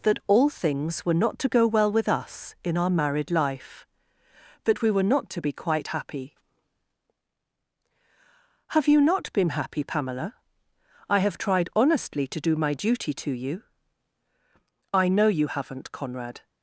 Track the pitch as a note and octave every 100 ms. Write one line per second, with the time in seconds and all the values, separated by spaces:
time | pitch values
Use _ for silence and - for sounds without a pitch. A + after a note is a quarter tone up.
0 | G#3+ G#3 - G#3 C#4+ - D#3+ C#3 D#3 -
1 | F3 E3 G#3+ - C4 A#3+ A3+ A3 G#3+ G#3+
2 | A3 C3+ - - - - F3 E3 F3+ F3
3 | D3 D3 D3 E3+ C#3+ C3 - - - _
4 | _ _ _ _ - _ - G#3+ A3+ G3
5 | F#3+ G#3+ - - D3+ - - D#3 - D3+
6 | - C#3 C3 _ _ _ _ _ _ _
7 | _ _ _ _ _ _ _ _ _ _
8 | _ _ _ _ _ _ _ D#4 D4 D4
9 | D4 F#4 - - F3+ C#3 - - C#3 D#3+
10 | C3 B2+ F3 _ _ _ _ _ _ _
11 | - G3+ G3 F3 - F#3 F3 - C#4 E4
12 | - C#3+ C#3 D#3 E3 D#3 D3+ C#3 G#3+ A#3+
13 | - C#3 D3+ B2 C3 F#3 _ _ _ _
14 | _ _ _ _ _ _ _ _ _ F#3+
15 | F#3 F#3+ A3 E3+ D3 - - C3 - -
16 | C3 B2 A#2+ - _ _